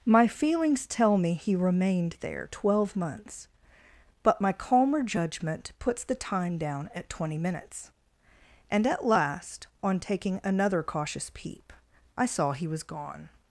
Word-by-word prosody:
My 230 0 +8
feelings 305 +2 +1
tell 220 -3 +4
me 170 -2 +2
he 190 +5 0
remained 180 -1 +2
there - - -7
twelve 205 0 +1
months, 205 +6 -7 0.8
but - - +5
my 195 -1 +4
calmer 265 +8 +3
judgment 165 -6 -3
puts 245 -2 -2
the 255 - -2
time 180 -7 -3
down 150 -2 -5
at 175 - -9
twenty 155 -2 -5
minutes; 175 +2 -6 0.8
and 210 +4 +4
at 270 - -1
last, 225 - +1 0.2
on 190 -2 +1
taking 195 +1 -3
another 195 -2 +2
cautious 150 -1 -4
peep, - - -14 0.5
I 250 - +3
saw 235 - +1
he 150 +5 -5
was 160 0 -4
gone. 80 - -11
190 Hz, 145 wpm, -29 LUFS, 170-225 Hz, 0.8 s, My